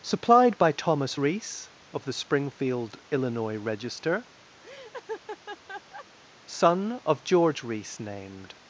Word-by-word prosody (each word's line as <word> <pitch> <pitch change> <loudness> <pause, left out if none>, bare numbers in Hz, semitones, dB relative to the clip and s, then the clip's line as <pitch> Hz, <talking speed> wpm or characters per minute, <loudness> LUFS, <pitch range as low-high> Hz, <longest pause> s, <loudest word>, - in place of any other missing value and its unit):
Supplied 240 -2 +6
by 170 -3 +5
Thomas 145 -3 -1
Rees, 150 +10 -3 0.2
of - - -8
the - - -5
Springfield 130 -6 -3
(Illinois) 115 -5 -2
Register, 120 - -4 2.2
son 195 +8 +1
of 155 -4 0
George 170 -5 +3
Rees 115 -5 -8
named. 95 -3 -13
140 Hz, 95 wpm, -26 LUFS, 115-170 Hz, 2.2 s, Supplied